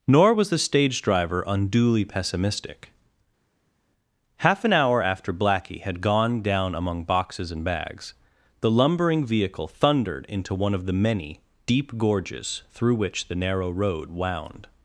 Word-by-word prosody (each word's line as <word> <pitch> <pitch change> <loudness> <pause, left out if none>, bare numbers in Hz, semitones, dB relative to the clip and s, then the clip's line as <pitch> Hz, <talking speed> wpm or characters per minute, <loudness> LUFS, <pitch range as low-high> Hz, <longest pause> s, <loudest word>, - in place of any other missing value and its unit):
Nor 160 - +8
was 210 -4 +2
the 170 - +1
stage 140 -5 +2
driver 90 0 +1
unduly 105 +3 +2
pessimistic. 100 +1 -4 1.5
Half 195 0 +3
an 225 - +4
hour 125 -8 +5
after 95 +1 -2
Blackie 95 +2 -1
had 90 -2 -7
gone 110 +2 +1
down 95 -3 0
among 85 0 -5
boxes 90 0 -2
and 80 -1 -8
bags 90 -3 -6 0.5
the 115 - +2
lumbering 160 +5 +3
vehicle 100 -8 -2
thundered 140 - +1
into 95 -2 -5
one 100 +1 -1
of 90 -1 -4
the 95 - -3
many 95 -6 -1 0.2
deep 130 -1 0
gorges 105 -5 -2
through 120 +1 +1
which 105 - -3
the - - -7
narrow 90 0 -2
road 90 -4 -3
wound. 85 -1 -6
100 Hz, 145 wpm, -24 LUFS, 90-120 Hz, 1.5 s, Nor